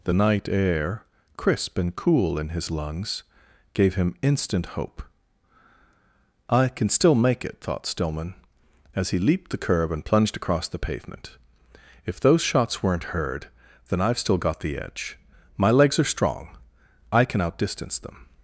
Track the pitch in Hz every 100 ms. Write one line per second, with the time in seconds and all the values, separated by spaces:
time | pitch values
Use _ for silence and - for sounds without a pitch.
0 | - 90 107 104 - 98 95 80 76 107
1 | _ _ _ - - 120 - - 87 -
2 | - 156 87 78 76 82 78 78 76 80
3 | 107 - _ _ _ _ _ - 98 92
4 | 90 - 139 143 - 95 85 - - -
5 | - _ _ _ _ _ _ _ _ _
6 | _ _ _ _ - 123 127 - 104 -
7 | 175 127 123 120 - - - 73 - -
8 | 85 78 85 - _ _ _ _ _ -
9 | 92 95 107 185 - - - 87 80 80
10 | - 107 107 - - 82 - 87 - 67
11 | - - - - _ _ _ - - -
12 | - - 131 165 - 139 117 - 98 87
13 | - 85 69 67 - _ - _ _ 90
14 | 101 120 - 92 85 78 80 69 - -
15 | - - _ - _ - 101 127 143 156
16 | 147 - 85 57 78 - - _ _ _
17 | - 117 127 107 85 - 101 - - -
18 | - - - -